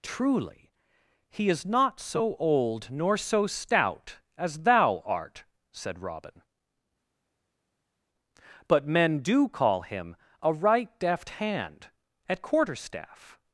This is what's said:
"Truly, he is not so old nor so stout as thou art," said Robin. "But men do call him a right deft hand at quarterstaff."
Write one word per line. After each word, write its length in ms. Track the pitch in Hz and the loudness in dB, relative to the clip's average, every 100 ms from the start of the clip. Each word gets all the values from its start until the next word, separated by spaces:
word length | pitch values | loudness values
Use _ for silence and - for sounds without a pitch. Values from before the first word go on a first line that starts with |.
"Truly, 680 | - - 262 247 127 - _ _ _ _ _ _ _ | -12 -2 0 0 -2 -12 _ _ _ _ _ _ _
he 200 | - 202 | -2 0
is 160 | 165 | 0
not 340 | 185 240 262 - | 0 2 2 0
so 360 | - 233 226 | -6 -2 -2
old 540 | - 160 147 120 113 113 | -2 2 2 2 -4 -8
nor 260 | 135 175 208 | -4 0 0
so 300 | - 214 202 | 0 0 0
stout 680 | - - 208 107 78 - - _ | -4 0 2 2 -2 -16 -20 _
as 260 | - 175 151 | -8 -6 0
thou 420 | 170 240 147 90 | 4 6 6 2
art," 380 | 104 87 78 - - _ _ | -2 -4 -6 -18 -20 _ _
said 300 | - 104 85 | -10 -8 -8
Robin. 400 | 90 80 - - _ _ _ _ _ _ _ _ _ _ _ _ _ _ _ _ _ _ _ _ - - _ | -8 -10 -14 -20 _ _ _ _ _ _ _ _ _ _ _ _ _ _ _ _ _ _ _ _ -20 -20 _
"But 180 | 151 | 0
men 340 | 143 170 165 151 | 2 2 4 2
do 280 | 131 262 277 | 2 2 2
call 360 | - 123 92 | 2 2 2
him 340 | - 101 85 85 _ _ | -4 -10 -10 -16 _ _
a 100 | 156 | -2
right 460 | 156 202 233 226 _ | 0 2 2 0 _
deft 300 | 175 175 - - | -2 -2 -6 -8
hand 500 | 214 185 85 76 - _ _ _ - | -6 -4 -8 -14 -20 _ _ _ -8
at 140 | 190 | -8
quarterstaff." 1000 | - 311 302 123 - 80 - - - - _ | 0 0 0 -4 -10 -12 -14 -20 -20 -20 _